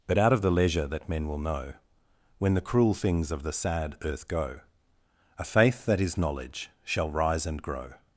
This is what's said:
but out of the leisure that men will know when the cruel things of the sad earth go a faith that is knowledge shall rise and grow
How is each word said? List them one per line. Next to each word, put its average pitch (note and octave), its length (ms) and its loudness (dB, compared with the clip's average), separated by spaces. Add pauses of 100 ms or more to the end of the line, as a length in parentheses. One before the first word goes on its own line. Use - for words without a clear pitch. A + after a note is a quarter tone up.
but F2 100 2
out A2+ 160 6
of G#2+ 100 2
the G2 80 4
leisure E2+ 380 4
that D2+ 200 -8
men D#2 200 -2
will D2 100 -4
know C#2+ 360 -6 (640)
when G2 160 2
the F#2 60 2
cruel A#2 340 2
things E2+ 380 0
of C#2+ 100 -6
the D2+ 100 -4
sad D#2+ 520 -4
earth D2+ 240 -6
go D2 320 -4 (800)
a - 60 -8
faith A#2 420 4
that G2+ 140 2
is F#2 160 0
knowledge C#2+ 540 -4 (140)
shall D#2+ 260 -4
rise D#2+ 360 0
and D#2 160 -6
grow C2 320 -8 (220)